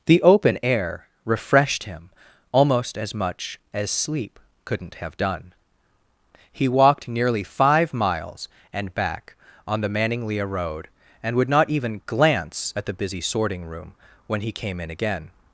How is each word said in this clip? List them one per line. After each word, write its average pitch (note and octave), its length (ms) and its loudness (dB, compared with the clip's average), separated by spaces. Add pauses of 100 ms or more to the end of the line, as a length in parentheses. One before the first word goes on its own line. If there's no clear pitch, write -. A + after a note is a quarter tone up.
The E3 180 8
open E3+ 400 8
air G2 420 -2 (200)
refreshed C3+ 580 2
him E2+ 260 -12 (420)
almost B2+ 460 2
as G#2+ 160 -6
much F#2+ 460 -6 (140)
as G#2 180 -4
sleep - 480 -6 (260)
couldn't F#2 300 -6
have E2 200 -12
done. F2+ 380 -4 (960)
He - 160 -2
walked C3+ 400 4
nearly A#2 360 0
five D3+ 500 2
miles F2+ 560 -4 (240)
and G2 200 -6
back E2+ 420 -6 (320)
on G#2+ 140 -2
the G#2 80 -2
Manninglea G#2+ 560 -2
Road, F2 440 -6 (340)
and A#2 120 -4
would B2+ 140 2
not D3+ 200 4
even A#2+ 360 -4
glance A2+ 720 0
at G#2 100 -6
the G2+ 80 -6
busy F#2 280 -6
sorting G2 440 -4
room E2 280 -12 (320)
when G#2+ 160 -4
he A2 100 -4
came F#2+ 280 -6
in E2 100 -8
again. E2 420 -6 (220)